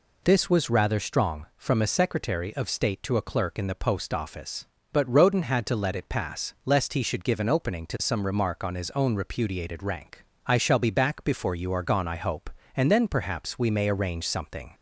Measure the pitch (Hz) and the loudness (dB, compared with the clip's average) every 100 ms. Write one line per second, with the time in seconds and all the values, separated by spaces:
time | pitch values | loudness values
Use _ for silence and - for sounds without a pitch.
0 | _ _ - 190 - 175 - 117 104 107 | _ _ 4 4 4 2 4 2 4 2
1 | - 139 95 76 76 _ - 117 110 - | 0 0 0 -2 -12 _ 0 2 2 2
2 | 180 - - 87 90 139 117 - 113 95 | 0 0 -2 -2 -4 -4 -6 0 -2 -2
3 | - 120 - 123 92 - 98 92 - 95 | -2 -2 0 -2 0 -2 -4 -2 0 -2
4 | - 82 78 - 69 - - _ _ 147 | -2 -4 -6 -10 -12 -12 -14 _ _ -2
5 | 131 127 185 190 135 127 110 113 98 92 | 4 6 6 6 0 -2 0 -2 0 -4
6 | - 117 80 - - _ - 139 - 143 | -4 -4 -4 -8 -12 _ 2 2 2 -2
7 | 120 107 104 113 107 160 - 87 82 - | -2 -2 -2 0 0 0 -2 -6 -8 -6
8 | - 110 98 101 95 85 92 90 90 139 | -2 0 0 0 0 -2 -4 -4 -4 0
9 | 135 104 95 - 110 92 82 80 98 87 | 0 0 -2 -2 -2 -2 -6 -6 -4 -6
10 | - - _ _ - 120 - 127 113 101 | -10 -20 _ _ 0 0 4 2 2 2
11 | 135 - - 135 104 87 92 92 85 104 | 0 -2 -4 -2 -2 -2 -2 -2 0 0
12 | 87 85 95 78 - - - - 135 220 | 0 -4 -4 -4 -8 -14 -8 0 2 4
13 | 233 131 101 85 - - 120 107 104 98 | 2 -2 -2 -6 -8 -2 0 2 2 0
14 | 95 85 - - 78 78 65 - | -2 -2 -4 -6 -6 -12 -14 -18